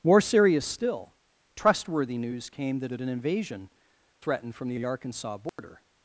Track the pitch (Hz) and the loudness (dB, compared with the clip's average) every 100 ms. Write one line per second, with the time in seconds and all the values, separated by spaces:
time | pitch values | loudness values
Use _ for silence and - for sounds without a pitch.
0 | 160 202 - 220 202 151 - - 240 143 | 8 6 8 6 6 4 0 -4 -4 -4
1 | - _ _ _ _ - 214 202 - 156 | -10 _ _ _ _ 2 2 2 0 -2
2 | 127 123 117 123 - - 135 135 127 120 | 0 -2 -4 -6 -10 -8 -4 -4 -4 -6
3 | 131 123 131 202 196 104 95 _ _ _ | -6 -4 -2 -2 -4 -10 -12 _ _ _
4 | _ _ - 135 117 - 127 123 123 127 | _ _ -2 -2 -4 -6 -4 -4 -4 -4
5 | 131 - 113 104 110 - - - _ _ | -8 -8 -8 -8 -10 -12 -16 -20 _ _